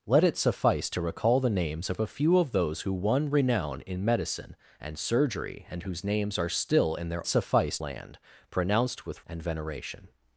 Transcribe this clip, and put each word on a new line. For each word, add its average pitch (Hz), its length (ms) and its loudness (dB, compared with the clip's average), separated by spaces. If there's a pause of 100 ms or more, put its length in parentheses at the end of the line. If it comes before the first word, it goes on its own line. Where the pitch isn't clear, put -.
Let 127 160 6
it 135 120 2
suffice 110 560 2
to 87 100 -2
recall 117 380 2
the 127 100 2
names 85 380 0
of 92 120 -2
a 110 80 0
few 165 320 2
of 147 140 0
those 80 280 0
who 95 120 -2
won 113 360 0
renown 113 520 2
in 92 220 -4
medicine 107 520 0 (240)
and 78 180 -8
surgery 80 720 0
and 87 140 -6
whose 90 200 -4
names 104 360 0
are 85 100 0
still 101 460 2
in 85 140 -4
their 85 180 -2
suffice 107 540 2
land 67 420 -8 (300)
pronounced 104 560 0
with 80 200 -8
and 85 160 -6
veneration. 80 680 -6 (260)